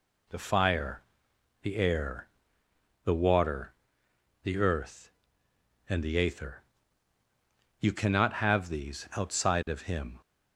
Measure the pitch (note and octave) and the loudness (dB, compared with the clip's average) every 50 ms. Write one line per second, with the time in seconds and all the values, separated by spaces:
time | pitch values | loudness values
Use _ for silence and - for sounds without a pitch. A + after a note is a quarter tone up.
0 | _ _ _ _ _ _ - - - - G#2 G2 F#2+ F#2+ F2+ D#2+ D2 C2+ - - | _ _ _ _ _ _ -12 -12 -4 0 2 4 4 4 2 2 -2 -6 -8 -12
1 | _ _ _ _ _ _ _ _ _ _ _ _ - G#2 F#2+ A2 G2 F2+ E2+ D#2 | _ _ _ _ _ _ _ _ _ _ _ _ -8 -6 -2 0 2 2 2 0
2 | D2 C2+ C2 C#2 - _ _ _ _ _ _ _ _ _ _ _ _ _ _ _ | -2 -6 -8 -10 -14 _ _ _ _ _ _ _ _ _ _ _ _ _ _ _
3 | _ G2 F2 E2 F2 F2+ F2+ F2+ E2+ D#2 D2 C2+ B1+ - _ _ _ _ _ _ | _ -2 0 2 4 4 4 4 4 2 -2 -6 -10 -14 _ _ _ _ _ _
4 | _ _ _ _ _ _ _ _ _ G2 F#2 F#2+ G2+ F#2+ E2+ D2+ C#2+ - - - | _ _ _ _ _ _ _ _ _ -6 -2 0 2 2 2 0 -4 -10 -16 -20
5 | - - _ _ _ _ _ _ _ _ _ _ _ _ _ _ _ - G2+ F2 | -20 -20 _ _ _ _ _ _ _ _ _ _ _ _ _ _ _ -4 -4 -4
6 | D#2 D#2 D#2+ F2 F2 E2 - - D2+ - - - _ _ _ _ _ _ _ _ | -2 0 0 0 0 0 -2 -6 -14 -14 -14 -18 _ _ _ _ _ _ _ _
7 | _ _ _ _ _ _ _ _ _ _ _ _ _ _ _ _ - G#2 F#2 - | _ _ _ _ _ _ _ _ _ _ _ _ _ _ _ _ 0 0 0 2
8 | - G#2 G2 G2 A2 A#2 - - A2+ G#2+ G#2 G#2 F2+ F2 E2 D2+ C#2 D2 C#2+ - | 0 2 4 4 2 2 0 0 2 4 4 2 2 -4 -8 -8 -6 -8 -10 -12
9 | - - - A2 F#2+ - - - - G2 F2+ F2 E2+ - D#2+ C#2+ - - F2+ D#2 | -14 -8 -6 -6 -4 -4 -4 0 2 2 2 2 0 -2 -6 -6 -4 -6 -4 -4
10 | C#2 A#1+ B1 - _ _ _ _ _ _ _ | -4 -8 -12 -16 _ _ _ _ _ _ _